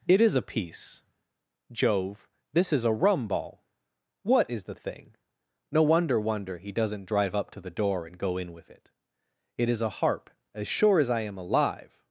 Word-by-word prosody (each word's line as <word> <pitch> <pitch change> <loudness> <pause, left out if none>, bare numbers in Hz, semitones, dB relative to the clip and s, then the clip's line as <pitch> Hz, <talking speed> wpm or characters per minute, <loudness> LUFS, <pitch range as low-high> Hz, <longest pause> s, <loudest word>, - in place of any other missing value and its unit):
"It 185 +2 +7
is 225 -1 +5
a - - +4
piece! 90 -8 -7 0.7
Jove, 100 -3 0 0.3
this 175 +1 +3
IS 135 -5 +2
a 115 - +3
rum 165 - +2
ball!" 100 - -5 0.6
"What 255 +5 +4
IS 115 -5 -5
the - - -10
thing? - - -11 0.6
No 155 - +4
wonder 160 -4 +4
wonder 105 -4 -3
he 100 +3 -10
doesn't 105 -2 -2
drive 100 -1 0
up 100 -1 -2
to 100 - -13
the 90 -2 -11
door 100 -5 0
and 85 +2 -15
go 90 -1 -2
in 90 -2 -6
with 85 0 -18
it!" - - -25 0.7
"It 120 0 +1
is 115 -1 -1
a 110 -4 -2
HARP, - - 0 0.2
as 105 -1 -6
sure 205 -4 +5
as 140 -5 +3
I 115 -2 +1
am 105 -3 -6
alive!" 90 - -1
105 Hz, 195 wpm, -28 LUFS, 95-130 Hz, 0.7 s, It